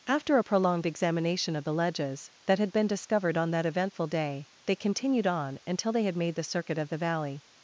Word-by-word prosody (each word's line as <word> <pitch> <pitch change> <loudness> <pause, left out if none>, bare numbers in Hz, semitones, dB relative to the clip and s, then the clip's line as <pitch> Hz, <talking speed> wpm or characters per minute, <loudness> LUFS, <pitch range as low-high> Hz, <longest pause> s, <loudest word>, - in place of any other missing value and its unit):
After 285 +1 +4
a - - +6
prolonged 180 -5 +2
examination 170 0 0
of 145 - -6
the 155 - -1
ledges, 155 -4 -2
that 190 -1 +5
had 210 -3 +1
been 215 0 +3
discovered 195 -4 0
on 165 0 +1
that 165 0 +1
eventful 180 0 -1
day, 145 -4 -3 0.2
they 195 - +2
continued 220 +2 +1
on 145 -6 -1
until 185 +6 0
they 230 -2 +2
had 190 -3 0
made 170 -1 -1
the 165 - -3
circuit 165 0 -3
of 155 -1 -2
the 160 - -4
valley. 155 -4 -2
170 Hz, 210 wpm, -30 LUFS, 160-195 Hz, 0.2 s, a